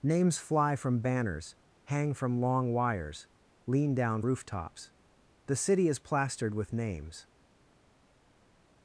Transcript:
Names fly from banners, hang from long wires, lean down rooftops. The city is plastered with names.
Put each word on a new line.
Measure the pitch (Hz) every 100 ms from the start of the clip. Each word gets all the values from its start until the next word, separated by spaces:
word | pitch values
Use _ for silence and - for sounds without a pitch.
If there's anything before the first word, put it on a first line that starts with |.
Names | 139 170 185 156
fly | - 156 147
from | 139 131 123
banners, | 120 127 110 78 - - _ _
hang | - 143 147
from | 135 127 123
long | 123 127 127
wires, | 120 123 101 76 73 - _ _ _ -
lean | 135 147
down | 127 120 110 117
rooftops. | 131 - 98 80 - - _ _ _ _ _ -
The | 139
city | - 196 175
is | 131
plastered | - 143 135 - 113
with | 104 104
names. | 117 113 82 78 - - _ _ _ _ _ _ _ _ _ _ _ _ _ _ _